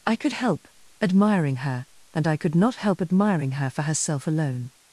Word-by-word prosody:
I 210 +2 +3
could 290 +4 -2
help 245 0 -2 0.3
admiring 195 -8 +3
her, 130 -2 -5 0.3
and 160 0 0
I 155 -1 +2
could 170 +1 -2
not 225 +8 +4
help 200 -5 -1
admiring 185 -6 +2
her 135 -1 -2
for 145 - -5
herself 155 -2 -1
alone. 135 -6 -2
160 Hz, 185 wpm, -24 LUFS, 140-200 Hz, 0.3 s, not